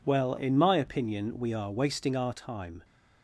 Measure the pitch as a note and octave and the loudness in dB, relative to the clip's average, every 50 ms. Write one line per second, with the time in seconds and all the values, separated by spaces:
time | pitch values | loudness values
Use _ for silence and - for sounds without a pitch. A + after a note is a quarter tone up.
0 | _ C#3 C#3 C3+ C3 B2+ C3 - C3+ C3+ C3+ C#3 E3 F#3+ F#3+ D#3+ C3 - - D3+ | _ 2 2 2 2 0 -2 -2 0 2 4 6 6 6 6 4 2 0 -2 -4
1 | B2 A2 G#2+ G2+ G2+ A2+ - A#2+ B2 A#2 A2 A2 G2+ G2+ G2+ A2+ C#3 D3 C#3 - | -2 -2 -2 -4 -4 -6 -4 -4 -4 -2 -2 -4 -4 -4 -2 0 0 0 -2 -2
2 | - C#3+ C3 C3 B2+ B2 A#2+ - - - A#2+ G#2 F2+ E2+ E2+ E2+ - _ _ _ | -2 -2 -2 0 -2 -4 -4 -8 -10 -10 -8 -8 -8 -10 -12 -14 -18 _ _ _
3 | _ _ _ _ | _ _ _ _